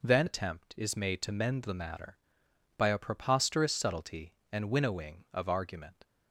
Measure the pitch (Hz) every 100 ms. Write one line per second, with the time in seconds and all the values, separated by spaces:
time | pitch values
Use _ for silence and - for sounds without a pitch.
0 | 120 123 165 - 95 82 _ - 107 -
1 | 98 92 - 104 113 131 117 90 82 78
2 | - - _ _ _ _ _ - 107 104
3 | - 107 - 131 - 156 151 - 110 85
4 | - 80 80 _ _ 107 104 135 135 90
5 | 76 78 - 92 90 90 92 87 73 _
6 | - _ _